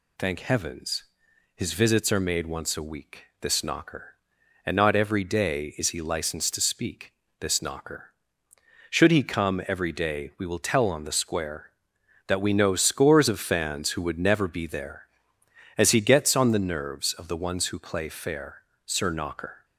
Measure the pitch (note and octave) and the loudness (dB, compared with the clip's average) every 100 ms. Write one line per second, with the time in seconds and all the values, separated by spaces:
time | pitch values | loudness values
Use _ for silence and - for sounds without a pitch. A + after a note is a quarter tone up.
0 | _ - F#2+ F2+ - C3 D#2+ B1 - - | _ -6 -4 -4 -2 -2 -2 -10 -8 -10
1 | - _ _ _ _ _ F2+ - A2+ A2 | -10 _ _ _ _ _ -6 2 4 4
2 | - G2+ F2+ E2+ D#2+ E2 D2+ - D#2 D2+ | 2 0 0 -2 -4 -6 -6 -6 -8 -12
3 | - - - _ F2 - D#2 C#2+ - - | -14 -20 -20 _ -4 -4 -4 -8 -10 -16
4 | - _ _ _ _ _ - F#2 G#2 G2+ | -18 _ _ _ _ _ -2 4 4 4
5 | G#2 G#2+ F#2 G#2+ F#2 D2 D2 - D#3+ E2+ | 2 -2 0 0 0 -2 -6 -4 -4 -4
6 | D#2 D#2+ - E2 - - - - A2+ - | -4 -4 -4 -4 -6 -2 -4 -2 -8 -8
7 | - _ _ _ D#2 - C#2+ C#2 - - | -20 _ _ _ -4 -4 -4 -10 -14 -16
8 | - _ _ _ _ _ _ - - - | -16 _ _ _ _ _ _ -20 -6 6
9 | E3 D#3+ A#2+ - G2 F#2 F2+ F#2 F2 D#2+ | 6 6 2 0 0 0 -2 -2 -2 -2
10 | D#2+ D2+ C#2 _ F#2 E2+ - C#3 G#2+ D#2 | -4 -4 -8 _ -6 -6 0 2 2 -2
11 | D2+ - - F2 D2+ D2+ - _ _ _ | -4 -4 -2 -4 -4 -10 -14 _ _ _
12 | _ _ - G2 G2+ G2+ G2+ F#2 - - | _ _ -2 0 2 4 4 4 0 6
13 | C#3 D#3 C3 G2 - F2 D#2 D2 D2+ - | 8 8 6 0 0 0 0 -4 -6 -4
14 | E2+ E2 F#2 G#2 F#2+ F2 E2 D2 C#2 - | -4 0 2 2 0 -4 -6 -8 -10 -14
15 | - _ _ _ _ - - - G#2 A#2 | -20 _ _ _ _ -20 -10 2 4 4
16 | G#2+ C#3 - C#3 B2 A2 F#2 D#2+ C#2+ C#2 | 6 4 6 2 4 2 0 -4 -6 -6
17 | - - E2+ E2+ F2 F2+ - F2+ - F2 | -6 -6 -8 -4 -4 -4 -4 -6 -8 -6
18 | D#2 - - D2 C#2 - _ _ - - | -6 -8 -8 -8 -10 -16 _ _ -6 -2
19 | F#2+ D#2+ D2 - - - _ | -2 -2 -6 -8 -14 -16 _